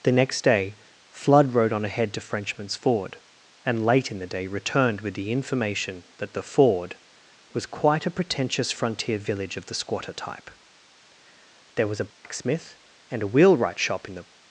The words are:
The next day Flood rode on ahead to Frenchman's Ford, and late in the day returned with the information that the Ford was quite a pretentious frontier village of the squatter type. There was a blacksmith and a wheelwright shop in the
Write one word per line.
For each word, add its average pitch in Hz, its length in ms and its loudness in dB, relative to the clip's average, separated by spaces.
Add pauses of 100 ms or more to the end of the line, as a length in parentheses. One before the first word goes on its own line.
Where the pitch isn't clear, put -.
The 131 80 4
next 127 320 2
day 104 320 2 (360)
Flood 143 420 6
rode 113 200 4
on 107 100 -2
ahead 107 300 -2
to 110 80 -8
Frenchman's 104 560 -8
Ford, 110 420 0 (460)
and 113 200 0
late 123 260 4
in 104 80 -8
the 92 140 -10
day 92 140 -6
returned 101 540 0
with 104 120 -6
the 98 180 -6
information 107 760 -4 (120)
that - 160 -10
the 101 80 -4
Ford 95 540 4 (560)
was 120 140 -6
quite 151 400 0
a 175 60 -2
pretentious 139 600 -4
frontier 113 460 -4
village 101 400 -6
of 92 80 -12
the - 80 -12
squatter - 400 -8
type. - 360 -12 (1300)
There 110 120 0
was 104 120 -6
a 107 60 -4
blacksmith - 720 -8 (340)
and 117 100 -6
a 104 60 -4
wheelwright 120 500 6
shop - 300 -4
in 95 80 -14
the 87 100 -14 (240)